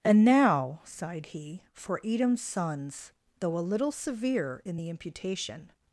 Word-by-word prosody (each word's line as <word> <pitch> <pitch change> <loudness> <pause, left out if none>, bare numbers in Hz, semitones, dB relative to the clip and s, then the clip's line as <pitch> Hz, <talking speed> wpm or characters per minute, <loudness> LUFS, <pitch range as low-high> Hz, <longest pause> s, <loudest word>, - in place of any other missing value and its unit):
And 215 0 +9
now, 200 - +6
sighed 160 -1 -9
he, 160 +2 -12
for 180 -4 -5
Edom's 240 +2 +2
Sons. 150 - -5 0.3
Though 170 -2 -1
a - - -1
little 215 +12 0
severe 245 - -3
in 175 -3 -6
the 165 0 -7
imputation. 175 +3 -7
180 Hz, 140 wpm, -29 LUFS, 160-230 Hz, 0.3 s, And